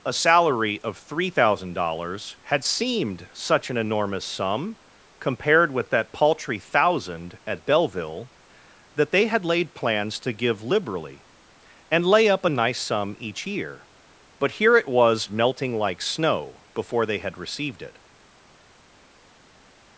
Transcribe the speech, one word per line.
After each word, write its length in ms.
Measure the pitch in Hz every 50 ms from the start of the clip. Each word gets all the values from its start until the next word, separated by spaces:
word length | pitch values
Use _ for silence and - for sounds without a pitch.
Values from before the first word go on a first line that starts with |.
| _
A 100 | 135 120
salary 680 | - - 170 165 175 170 160 131 113 110 104 104 101 -
of 140 | 113 95
three 320 | - - - 147 160 185 185
thousand 440 | 175 147 123 110 101 87 92 90 85
dollars 680 | 92 87 82 80 82 85 87 92 104 - - - - -
had 180 | - 147 143 131
seemed 640 | - - - 226 254 247 220 151 107 92 80 87 - -
such 360 | - - - 165 143 - -
an 80 | 131
enormous 480 | 117 110 107 110 107 104 98 98 92 -
sum, 520 | - - - 101 95 101 120 160 220 226 _ - - - - - _ _ -
compared 520 | - 147 127 - - 151 151 165 170 156
with 200 | 131 123 113 -
that 200 | - 113 110 -
paltry 460 | - - 151 151 160 - - - 117
thousand 800 | 98 - - - 139 151 175 180 135 90 90 85 82 85 87 - - _
at 220 | 110 101 85 -
Belleville, 640 | - 139 165 175 120 92 92 82 78 80 90 120 131 _ _ _ _ - - - - - - - _ _
that 160 | 147 147 -
they 160 | - 185 226
had 180 | 220 220 220 180
laid 300 | 165 170 170 180 147 _
plans 440 | - 139 120 110 104 104 107 - -
to 120 | - 131 117
give 300 | 107 120 120 113 98 107
liberally, 640 | 120 180 214 185 123 95 85 78 71 67 - - - _ _ _ _ _ _ _ - - - _ _
and 120 | 156 170 170
lay 240 | 180 202 220 226
up 180 | 208 190 185 -
a 40 |
nice 320 | 180 147 123 113 120 123 -
sum 380 | - - 120 104 101 98 104 -
each 260 | 127 107 101 - -
year; 440 | 190 208 170 87 71 69 67 - _ _ - _ _ - _ _ _ _ _
but 240 | 139 135 - -
here 140 | 214 226 240
it 100 | 233 -
was 420 | 143 123 123 120 113 113 113 - -
melting 480 | 101 110 117 127 131 - 139 127 117
like 240 | 110 107 98 92 -
snow, 680 | - - - - 160 156 120 82 73 67 - - _ _ _
before 300 | - 107 - 127 117 113
they 140 | 107 107 95
had 180 | 98 95 80
received 460 | 90 87 - - - 147 143 110 -
it 160 | 73 - - - _ _ _ _ _ _ _ _ _ - - _ _ _ _ - _ _ _ _ - _ _ _ _ - _ _ _ _ _ - - - _ _ _ _ -